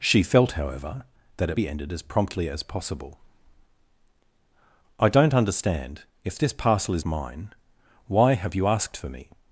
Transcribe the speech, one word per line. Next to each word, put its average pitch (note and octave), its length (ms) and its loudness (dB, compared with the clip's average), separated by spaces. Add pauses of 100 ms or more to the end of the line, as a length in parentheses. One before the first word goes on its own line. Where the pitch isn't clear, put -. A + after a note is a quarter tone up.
She G#2 200 4
felt, B2+ 300 4
however, D2 520 -8 (320)
that E2 140 -2
it D#2 80 -2
be D#2 140 -2
ended D2 240 -8
as E2+ 100 -8
promptly F#2 480 -2
as C#2+ 140 -8
possible. - 560 -10 (1800)
"I A2 100 4
don't C#3 260 6
understand; F2+ 680 0 (220)
if - 160 -6
this G#2 120 0
parcel G2+ 440 0
is D#2 100 -4
mine, D2+ 480 -6 (540)
why A#2 260 4
have F2+ 200 -4
you F#2+ 140 2
asked G#2+ 300 -2
for - 100 -10
me?" B1+ 220 -14 (220)